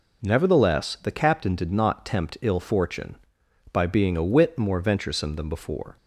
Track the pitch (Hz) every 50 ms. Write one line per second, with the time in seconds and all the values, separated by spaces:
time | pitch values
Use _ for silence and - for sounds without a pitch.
0 | _ _ _ _ 107 98 110 131 175 185 185 151 110 90 78 69 - - - -
1 | - 104 - - - 151 160 - - 101 90 87 90 82 98 107 110 104 - -
2 | - - - 98 82 80 - - - 113 92 90 - - 117 98 87 - - -
3 | - - - - _ _ _ _ _ _ _ _ _ - - 98 90 87 92 107
4 | 98 92 87 82 82 92 110 147 170 160 - - 110 98 95 90 87 107 101 95
5 | - - - - - 76 76 80 78 78 80 - - - 78 - - - - _
6 | _